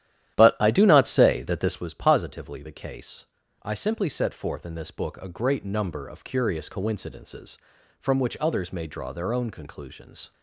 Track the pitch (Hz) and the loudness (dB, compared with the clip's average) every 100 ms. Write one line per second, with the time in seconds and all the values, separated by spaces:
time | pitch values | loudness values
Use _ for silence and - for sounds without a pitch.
0 | _ _ _ - 113 - 107 117 208 147 | _ _ _ 8 8 8 2 6 8 8
1 | - - 110 65 76 87 92 - 85 - | 6 6 6 6 -4 -2 -2 -2 -10 0
2 | 156 139 82 80 73 69 - - 76 60 | 2 2 0 -10 -12 -12 -12 -12 -12 -12
3 | - - - _ _ _ 101 107 208 226 | -14 -16 -18 _ _ _ -6 -2 -2 -2
4 | 175 - 107 - 92 73 85 82 80 - | -4 -2 -2 -2 -6 -4 -8 -8 -8 -4
5 | 82 - 95 85 123 139 98 107 98 76 | -6 -4 -12 -4 -2 -2 -2 -2 -2 -4
6 | 67 67 - 131 117 80 - - 104 107 | -10 -14 -6 -2 0 -2 -4 -4 -4 -4
7 | - - - - - - _ _ _ _ | -8 -12 -12 -12 -12 -16 _ _ _ _
8 | - 135 127 - 156 117 90 90 80 71 | -2 0 0 0 -2 -2 -4 -6 -6 -6
9 | 65 73 92 123 120 - 73 - 67 - | -8 -4 -2 -2 -4 -8 -12 -12 -12 -14
10 | 55 50 - _ | -16 -14 -14 _